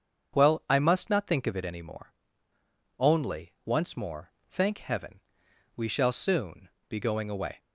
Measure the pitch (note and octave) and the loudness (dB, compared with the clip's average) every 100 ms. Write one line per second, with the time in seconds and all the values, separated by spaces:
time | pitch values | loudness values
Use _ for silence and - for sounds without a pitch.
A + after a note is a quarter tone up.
0 | _ _ _ C#3 C#3+ D#3 - C#3 D3+ F3+ | _ _ _ 4 4 4 0 2 4 2
1 | - G3+ - D3 A#2+ F#2+ F2+ F2 E2 - | 2 -2 0 0 0 -2 -6 -8 -10 -14
2 | - _ _ _ _ _ _ _ _ - | -16 _ _ _ _ _ _ _ _ 2
3 | C3+ D#3+ A2+ D#2+ F2 _ - B2 E3+ - | 2 4 0 -6 -10 _ -2 -2 -2 -4
4 | F#2+ D2+ - _ _ - G3 G#3+ - A2 | -6 -8 -12 _ _ -2 -2 -2 -4 -4
5 | - - _ _ _ _ _ - A2+ - | -4 -18 _ _ _ _ _ -6 -2 2
6 | B2+ - - F3 F2+ E2 F#2+ _ _ G#2+ | 2 2 0 0 -2 -12 -20 _ _ -4
7 | A2+ G#2+ G#2 G2+ F2+ - _ | -2 -2 -4 -4 -6 -8 _